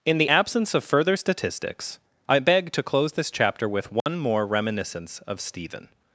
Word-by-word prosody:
In 160 Hz, 0 st, +2 dB
the 155 Hz, -2 st, +4 dB
absence 200 Hz, -, +3 dB
of -, -, +1 dB
further 160 Hz, +7 st, +3 dB
statistics, 190 Hz, -1 st, -4 dB, 0.3 s
I 135 Hz, +1 st, +5 dB
beg 175 Hz, +4 st, +3 dB
to -, -, -1 dB
close 145 Hz, +2 st, 0 dB
this 160 Hz, -3 st, -3 dB
chapter 115 Hz, -, 0 dB
with 100 Hz, -1 st, -4 dB
one 145 Hz, +9 st, -2 dB
more 110 Hz, -8 st, 0 dB
reminiscence 105 Hz, -5 st, -4 dB
of -, -, -9 dB
'Stephen.' 85 Hz, -2 st, -10 dB
145 Hz, 175 wpm, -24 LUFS, 105-175 Hz, 0.3 s, I